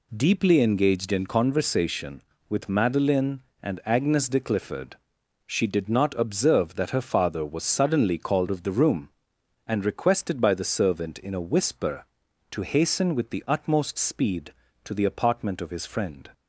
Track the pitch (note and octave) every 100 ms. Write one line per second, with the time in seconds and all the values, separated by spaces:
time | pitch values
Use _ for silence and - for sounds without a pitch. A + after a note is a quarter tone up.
0 | _ A2 D3 G3 F#3+ E3 A#2 G2 G2 F#2+
1 | F#2+ G2 F#2 A2+ B2+ C#3+ - G2+ E2+ -
2 | D2 C#2 _ _ _ G#2 - G2 A#2+ C#3
3 | C#3+ C#3 C3+ C3+ _ _ G2 F#2+ G#2+ A#2+
4 | C#3+ D3+ B2 C3 - G2+ - C#2 C2+ -
5 | _ _ _ _ - - A2 G2+ G2 A#2
6 | C#3+ - A#2 G2+ C3+ C3 E2 - F2+ C3
7 | - G#2 F2+ D#2+ D2+ D#2+ - - C#3 D#3
8 | G#2 E2+ - F#2+ F2+ F#2 F#2+ G2 D#3 F2
9 | - _ _ _ _ _ - A2 G2 -
10 | F3+ F#3+ - C#3 A2+ F#2 F2+ - G2 E2
11 | D#2+ D2+ G2 F#2+ F2 D3+ - - E2 C#2
12 | - _ _ _ _ - F#2 C#3+ D#3+ -
13 | F#3 C3+ A2 F#2+ - D3+ - D3+ C#3+ -
14 | - - A#2+ F2 D2+ _ _ _ - G#2
15 | G2+ - A#2+ A#2 G#2+ F#2 E2 E2+ - -
16 | F#2+ C#2 C#2+ _